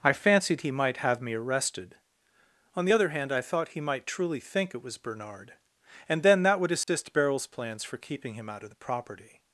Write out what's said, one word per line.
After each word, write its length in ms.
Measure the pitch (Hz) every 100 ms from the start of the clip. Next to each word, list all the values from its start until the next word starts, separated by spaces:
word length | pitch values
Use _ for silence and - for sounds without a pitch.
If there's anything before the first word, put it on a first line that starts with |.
I 100 | 143
fancied 480 | 139 208 202 - 156
he 100 | 147
might 260 | 135 135 123
have 240 | 127 123
me 140 | 123
arrested. 600 | 113 120 135 - - 90 - _ _ _ _ _ _ _
On 120 | - 180
the 80 |
other 180 | 220 185
hand, 220 | 151 139
I 80 | 131
thought 280 | - 165 160
he 120 | 160
might 240 | 147 131
truly 340 | - - 175 143
think 360 | - 196 185
it 80 | -
was 160 | 127 110
Bernard, 540 | 117 110 104 98 110 - _ _ _ - -
and 140 | 160
then 220 | 190 196
that 160 | 185 196
would 100 | 175
assist 420 | 170 - 165 -
Beryl's 340 | 151 143 135 -
plans 360 | - 117 110
for 140 | - 131
keeping 380 | - 139 131
him 140 | 110 107
out 140 | 104
of 80 | 107
the 60 |
property. 680 | - - 123 - 98 101 _ _